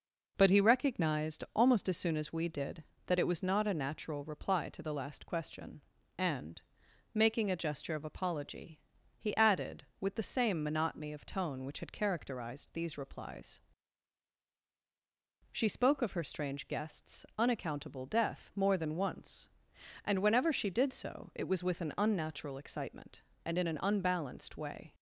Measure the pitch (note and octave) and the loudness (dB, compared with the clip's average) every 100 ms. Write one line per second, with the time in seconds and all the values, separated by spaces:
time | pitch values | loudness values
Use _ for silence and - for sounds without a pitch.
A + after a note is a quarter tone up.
0 | _ _ _ - G3 G3+ G3+ C4 C#4 - | _ _ _ 4 8 8 8 6 4 2
1 | D#3 D3+ D#3 - - - B3+ A#3 - F3 | 2 2 0 -4 -4 4 6 6 4 2
2 | F3 D#3 D3+ D#3+ E3 D3+ C#3+ - - _ | 2 0 0 -2 -2 -2 -4 -6 -14 _
3 | - F3+ D#3 F3 F#3 G3 G#3+ E3+ C3+ D#3 | 0 2 4 2 2 2 2 0 -2 -4
4 | - D3 C#3+ D3+ - F#3 - - D#3 D3 | -4 -4 -4 -6 0 0 0 -6 -4 -4
5 | C3+ - - E3+ D#3+ - - D3+ _ _ | -4 -8 -4 -4 -4 -10 -12 -14 _ _
6 | _ - F#3 C3+ D3+ E3 _ _ - - | _ -2 0 0 -4 -12 _ _ -20 -20
7 | _ G#3+ A3 A3+ G#3 F3+ D#3 D3 - D#3 | _ 2 4 4 0 2 0 -2 -2 -4
8 | D#3 - F#3 D#3+ C#3+ - C#3 D#3 _ _ | -4 -2 -2 -2 -4 -10 -12 -16 _ _
9 | _ _ G#3+ - A3 F#3 G#2 G#2+ - _ | _ _ -2 4 4 4 -2 -8 -14 _
10 | G3 - - - A#3+ E3+ D3+ D#3 D#3+ - | -2 -2 -2 0 2 2 0 0 0 -2
11 | D3+ D3+ - - F3 C3 C3 - E3+ - | -8 -8 -6 -2 -2 -2 -6 -6 -8 -2
12 | G#3 F3 - B2+ A#2 C3+ - E3 E3 - | 0 0 -4 -6 -6 -8 -6 -4 -4 -4
13 | C#3 - - - - - _ _ _ _ | -8 -8 -8 -10 -12 -18 _ _ _ _
14 | _ _ _ _ _ _ _ _ _ _ | _ _ _ _ _ _ _ _ _ _
15 | _ _ _ _ _ - A3 - B3+ D4 | _ _ _ _ _ 0 0 4 2 4
16 | G#3+ F3+ D#3+ - C#3+ C#3+ - B2+ D#3 - | 0 -2 -6 -4 -4 -4 -4 -4 -4 -10
17 | - - - - A#3+ A#3 E3+ D3 C#3 C3 | -10 -10 -8 0 2 2 0 -2 -4 -8
18 | C3 A3+ F#3+ - - - G3 F#3+ D3+ D#3+ | 0 0 0 -2 -12 0 2 2 0 0
19 | F#3+ - - - - _ _ - - - | -2 -4 -12 -14 -16 _ _ -20 -20 -10
20 | - F#3+ G#3 A3+ D#4 - G3+ F3+ C4+ - | -2 2 4 4 4 0 0 2 0 0
21 | - - - - D3 F3+ F3+ F3 D#3+ - | -6 -8 -10 -6 -2 0 0 -2 -2 0
22 | G#3+ G3+ D#3 - D3 C3+ - D#3 C#3 - | 2 2 -2 -4 -8 -8 -6 -4 -4 -6
23 | - - _ _ E3+ E3 E3 D#3+ G3 G#3 | -16 -18 _ _ -2 0 0 0 2 2
24 | F3+ F3+ C#3 - - - D3+ - D#3+ _ | 2 0 -2 -6 -10 -6 -6 -8 -14 _